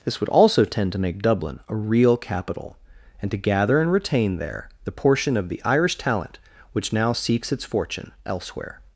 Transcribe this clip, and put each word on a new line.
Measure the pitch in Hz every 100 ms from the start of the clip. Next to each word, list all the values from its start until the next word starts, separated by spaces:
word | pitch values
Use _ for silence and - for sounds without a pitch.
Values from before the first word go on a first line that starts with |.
This | - -
would | -
also | 156 214 -
tend | 107 - 98
to | 95
make | 92 92
Dublin | 110 104 78 64 -
a |
real | 110 107 113 123 120
capital, | - 90 - - 67 - - - - -
and | 98
to | 101
gather | 104 98 104 143
and | 165
retain | 190 - 135 104 87
there | 76 - - _
the | -
portion | - 139 135 - 117
of | 87
the | 85
Irish | 113 139 175 -
talent | 135 107 78 - - - -
which | 110 -
now | 110 117
seeks | 120 - 117 -
its | 135
fortune | - 107 82 - - _
elsewhere. | - 92 - - - - -